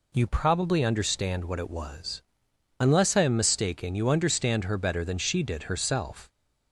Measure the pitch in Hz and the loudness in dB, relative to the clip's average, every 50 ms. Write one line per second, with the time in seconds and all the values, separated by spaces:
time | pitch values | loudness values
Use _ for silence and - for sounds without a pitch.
0 | _ _ - 127 120 - - - - 156 170 175 180 170 185 165 127 113 113 107 | _ _ 0 0 0 2 0 0 2 2 2 2 2 0 2 2 2 2 2 0
1 | 101 - - - 101 92 92 90 87 85 90 87 85 - 85 82 76 71 73 78 | 0 -2 -2 -2 -2 -2 -2 -2 -2 -4 -4 -6 -6 -6 -6 -8 -8 -8 -12 -12
2 | - - - - _ _ _ _ _ _ _ _ _ _ _ _ 131 131 147 180 | -10 -10 -12 -12 _ _ _ _ _ _ _ _ _ _ _ _ 4 4 6 6
3 | 196 - - 208 170 135 120 113 110 - - - 110 92 85 - - 90 90 104 | 4 4 4 4 4 4 4 2 2 0 0 0 -2 -4 -2 -4 -6 -4 -2 0
4 | 110 123 147 165 170 165 - - - 123 113 110 90 95 107 98 95 92 85 85 | 2 2 2 2 2 0 0 0 0 0 0 0 0 -2 -4 -2 -2 -2 -2 -2
5 | 85 90 90 87 - - - 180 160 - 85 - - - 92 - - - 139 127 | -2 -2 -4 -4 -2 -2 -2 -2 -2 -2 -4 -8 -4 -6 -4 -4 -2 -2 -2 -2
6 | 85 62 - - - _ _ _ _ _ _ _ _ _ | -4 -6 -12 -16 -20 _ _ _ _ _ _ _ _ _